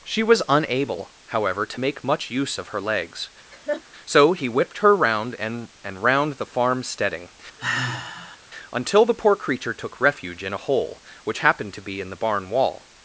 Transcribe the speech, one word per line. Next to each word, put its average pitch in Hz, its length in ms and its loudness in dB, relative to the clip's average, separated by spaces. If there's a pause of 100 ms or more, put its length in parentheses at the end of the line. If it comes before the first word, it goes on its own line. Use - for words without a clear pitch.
She - 200 -2
was 220 260 6
unable, 127 640 2 (140)
however, 104 420 0
to - 140 -8
make 135 260 -4
much 143 260 -2
use 131 260 -4
of 92 120 -10
her 101 120 -4
legs, 98 500 -4 (720)
so 156 280 6
he 147 160 -2
whipped 127 300 0
her 208 180 6
round 117 400 0
and 113 320 -6 (160)
and 98 180 -8
round 143 300 2
the - 200 -8
farm 127 300 0
steading, 87 480 -4 (1400)
until 156 320 4
the 226 100 2
poor 202 220 4
creature 120 380 -4
took - 260 -10
refuge 92 440 0
in 95 100 -4
a 98 100 -6
hole, 123 400 -2 (220)
which - 160 -4
happened 131 320 2
to - 80 -12
be 98 180 -8
in 95 100 -8
the 95 140 -8
barn 101 280 0
wall. 117 380 -2 (160)